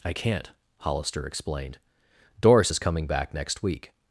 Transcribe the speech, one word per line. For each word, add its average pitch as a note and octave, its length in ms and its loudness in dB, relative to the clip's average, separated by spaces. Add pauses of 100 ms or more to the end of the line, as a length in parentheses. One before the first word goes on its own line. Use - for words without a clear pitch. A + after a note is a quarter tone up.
"I F2 100 -6
can't," G2+ 400 -4 (280)
Hollister D2 480 -6
explained. C#2 520 -8 (600)
"Doris A2 300 8
is - 100 -4
coming E2 280 -2
back C#2 260 -2
next - 300 -8
week." F2 300 -4 (180)